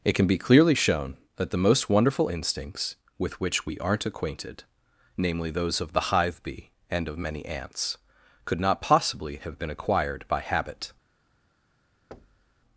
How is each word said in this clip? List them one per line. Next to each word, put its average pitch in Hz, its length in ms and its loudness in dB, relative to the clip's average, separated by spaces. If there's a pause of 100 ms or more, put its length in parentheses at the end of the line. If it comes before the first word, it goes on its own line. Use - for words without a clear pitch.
It 101 100 2
can 101 120 4
be 92 120 4
clearly 147 380 8
shown 71 420 0 (200)
that 90 140 -4
the 90 60 -2
most 101 320 4
wonderful 110 380 4
instincts - 720 -6 (220)
with - 220 -2
which 92 260 -2
we - 140 -6
aren't 101 260 0
acquainted, - 580 -6 (540)
namely, 85 320 0
those 85 300 -2
of 80 120 -6
the 78 80 2 (120)
hive 87 300 0
bee - 300 -12 (180)
and 85 180 -2
of 76 100 -8
many 78 260 -6
ants, - 540 -8 (480)
could 85 140 -2
not 95 220 0
possibly 78 560 0
have 76 200 -10
been 80 120 -6
acquired 73 580 -2
by 71 120 0
habit. - 520 -6 (1800)